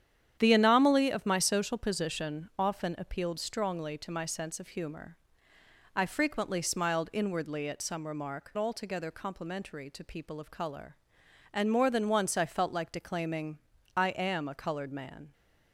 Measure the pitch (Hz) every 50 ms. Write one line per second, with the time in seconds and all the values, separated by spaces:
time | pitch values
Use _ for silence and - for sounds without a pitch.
0 | _ _ _ _ _ _ _ _ 226 226 226 220 214 220 233 254 277 285 277 269
1 | 269 269 - 196 - 202 190 190 - - 208 202 202 - 247 220 - 220 190 -
2 | 165 156 - - 160 151 147 151 165 - _ - 190 196 196 - - 180 175 -
3 | 180 - - 196 180 170 170 160 - - - 226 214 190 180 170 156 151 151 156
4 | - - 170 165 165 160 - - 160 160 - - 185 - - 185 170 147 151 -
5 | - - 165 _ _ _ _ _ _ _ _ - - - - _ _ - _ -
6 | 185 180 - - 302 294 - - 208 - 190 175 160 - - - 175 170 165 165
7 | 165 160 - 214 214 196 180 165 151 147 147 151 147 147 143 - - - 180 165
8 | 156 156 151 147 147 139 139 147 _ - _ 214 214 233 233 - 220 185 196 175
9 | 160 160 _ - - 196 185 - 175 165 180 196 185 - - 151 135 143 - -
10 | 175 - - 165 151 - 160 151 151 - - - 175 156 139 - - - 151 _
11 | _ _ _ _ _ - - - - - - 208 208 220 220 233 262 262 233 226
12 | 214 214 220 214 190 185 - 190 170 - - - 185 - - 175 165 - - 170
13 | - - 190 170 165 160 160 160 156 156 151 151 _ _ _ _ _ _ _ 185
14 | 185 190 - - 185 190 190 165 147 139 139 - - 175 156 147 143 135 139 139
15 | 131 131 - - 147 151 _ _ _ _ _ _ _ _